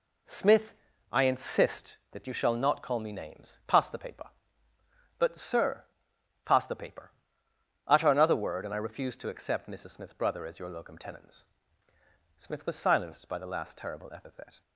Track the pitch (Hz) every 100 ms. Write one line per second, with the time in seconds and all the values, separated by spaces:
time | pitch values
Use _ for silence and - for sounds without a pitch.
0 | _ _ _ - 196 214 - _ _ _
1 | _ 127 131 131 - - 131 - - -
2 | _ - - 120 127 117 139 - - 120
3 | 107 101 78 - - - - 170 - -
4 | 82 - - _ _ _ _ _ _ _
5 | _ _ 170 170 - 240 151 - _ _
6 | _ _ _ _ - 131 - - 82 -
7 | - _ _ _ _ _ _ _ - 147
8 | 160 139 156 135 101 90 101 107 107 -
9 | 131 - 110 92 - 110 - 95 - -
10 | 95 - 110 90 82 85 90 85 85 82
11 | - 101 - - - _ _ _ _ _
12 | _ _ _ _ - 143 - 160 190 147
13 | 87 78 - 90 90 90 78 - 95 76
14 | 90 82 80 - - - _